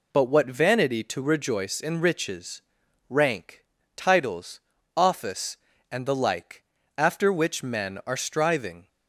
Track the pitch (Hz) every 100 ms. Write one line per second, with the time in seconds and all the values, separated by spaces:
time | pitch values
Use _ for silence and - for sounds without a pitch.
0 | _ 147 127 151 127 127 165 233 147 117
1 | 110 - 135 156 143 104 95 - 147 165
2 | 175 160 - 90 - - _ _ _ _
3 | _ 131 143 101 - - _ _ _ -
4 | - 185 127 87 - - _ _ _ -
5 | 185 170 107 95 - - _ _ _ 123
6 | 127 135 120 87 _ - _ _ _ -
7 | 160 - 202 180 165 - 131 113 98 98
8 | - 131 - 156 160 165 104 85 92 _